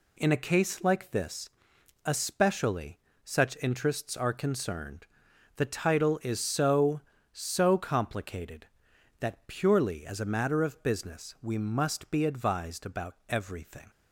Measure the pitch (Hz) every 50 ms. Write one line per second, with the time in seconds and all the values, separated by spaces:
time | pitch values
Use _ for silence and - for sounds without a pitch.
0 | _ _ _ - 156 151 151 139 - - 175 180 190 - - - 185 185 190 190
1 | - - - 104 80 78 - - - - _ _ _ _ _ _ _ - _ _
2 | _ 151 147 - - - _ _ 196 196 - - - 113 95 87 76 73 90 _
3 | _ _ _ _ _ - - - 135 127 - - - 127 123 - - 151 143 -
4 | - - - - 127 123 120 - - 139 135 127 - - 92 80 76 71 71 80
5 | - _ _ _ _ _ _ _ _ _ _ - 147 131 - - - 165 160 151
6 | 156 151 156 151 - 127 117 107 - - - - 147 139 139 143 143 147 151 147
7 | _ _ _ _ _ _ _ - - - - - 180 180 190 185 - - 151 127
8 | 107 - - 104 - - - 92 85 78 80 78 - _ _ _ _ _ _ _
9 | _ _ _ _ - 113 - _ _ - - - - 190 208 202 139 98 85 76
10 | 78 82 98 95 110 101 107 110 120 135 151 156 160 151 - - _ 131 110 95
11 | - 90 78 - - - - _ - 113 113 110 107 107 110 131 151 156 - -
12 | - _ - 151 156 151 143 127 117 110 95 90 82 82 85 - - 95 87 98
13 | 85 90 - _ _ - 120 113 95 95 92 85 80 _ - 76 - - _ _
14 | _ _